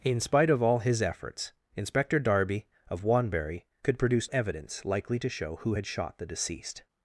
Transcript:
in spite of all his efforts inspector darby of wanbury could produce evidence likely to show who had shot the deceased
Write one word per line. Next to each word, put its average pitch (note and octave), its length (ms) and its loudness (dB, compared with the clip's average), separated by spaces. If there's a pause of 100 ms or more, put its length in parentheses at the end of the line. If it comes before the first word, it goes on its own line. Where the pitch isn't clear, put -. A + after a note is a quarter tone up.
in B2 160 2
spite D3 300 4
of B2+ 140 4
all A#2+ 160 4
his A2+ 240 2
efforts - 480 -6 (240)
inspector C3+ 420 0
darby G2+ 480 2 (220)
of F2+ 160 -6
wanbury F#2 640 0 (180)
could C3 160 0
produce A#2+ 320 2
evidence F#2 580 -6
likely G2+ 340 -2
to B2 100 -4
show D#2+ 280 -6
who A2 180 -2
had G2+ 140 -2
shot - 320 -6
the - 80 -8
deceased - 560 -8 (220)